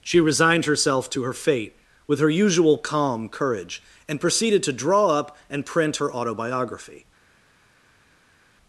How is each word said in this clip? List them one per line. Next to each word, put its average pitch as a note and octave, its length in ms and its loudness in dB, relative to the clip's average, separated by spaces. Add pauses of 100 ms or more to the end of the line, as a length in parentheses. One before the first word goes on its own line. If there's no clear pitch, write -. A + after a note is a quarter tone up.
She - 160 2
resigned E3 460 4
herself C#3 460 0
to C3 100 -4
her B2+ 120 -6
fate A#2 440 -2 (300)
with C#3+ 120 0
her D#3 100 4
usual E3 500 4
calm C3 500 -2
courage, G#2 540 -4 (240)
and D3+ 120 -6
proceeded G3+ 440 2
to D3 100 -2
draw F3+ 360 2
up D3 280 -2 (100)
and C#3+ 160 -6
print D#3 340 -2
her C#3+ 140 -2
autobiography. A#2 960 -6 (1600)